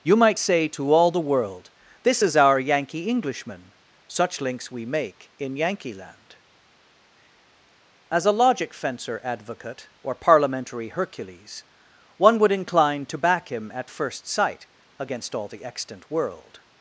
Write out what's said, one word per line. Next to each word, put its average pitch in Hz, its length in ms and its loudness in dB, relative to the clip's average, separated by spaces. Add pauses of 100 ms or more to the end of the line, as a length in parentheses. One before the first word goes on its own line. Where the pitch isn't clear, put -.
You 170 120 4
might 220 240 4
say 165 320 0
to 143 240 0
all 170 180 6
the 175 80 -2
world, 120 520 -2 (320)
"This 247 200 2
is 160 160 4
our 139 220 8
Yankee 143 500 -2
Englishman; 120 640 -6 (340)
such - 340 -2
links 127 300 -6
we 120 140 -8
make 127 540 -6
in 135 160 -6
Yankeeland!" 139 840 -8 (1700)
As 170 140 -6
a 202 60 4
logic 233 420 0
fencer, 123 500 -8
advocate 117 680 -10 (140)
or 127 120 -6
Parliamentary 131 760 2
Hercules, 101 760 -10 (520)
one 220 220 6
would 208 120 4
incline 156 560 2
to 156 100 -10
back 170 320 0
him 110 220 -8
at 127 180 -10
first - 400 -8
sight - 380 -4 (320)
against 123 340 -8
all 110 140 -6
the 117 180 -16
extant 110 460 -14
world. 120 500 -6 (200)